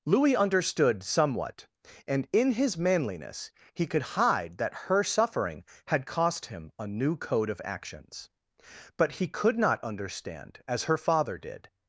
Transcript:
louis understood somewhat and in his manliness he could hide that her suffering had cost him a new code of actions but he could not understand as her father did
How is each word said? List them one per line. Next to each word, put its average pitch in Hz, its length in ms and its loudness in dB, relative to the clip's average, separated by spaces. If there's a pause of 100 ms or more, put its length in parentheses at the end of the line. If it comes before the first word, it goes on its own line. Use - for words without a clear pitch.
louis 269 300 4
understood 165 680 2
somewhat 127 640 -2 (400)
and 135 260 0
in 247 200 4
his 226 240 0
manliness 131 720 -2 (240)
he 170 100 0
could 151 160 0
hide 117 560 0
that 113 160 -2
her 196 300 2
suffering 101 600 0 (240)
had 143 200 0
cost 170 400 0
him 85 320 -12
a 107 80 -6
new 123 280 0
code 110 340 0
of 101 140 -6
actions - 640 -10 (680)
but 165 160 2
he 185 140 -2
could 220 320 0
not 151 240 2
understand 98 840 -8
as 123 180 -2
her 160 120 2
father 147 420 0
did 69 320 -12 (180)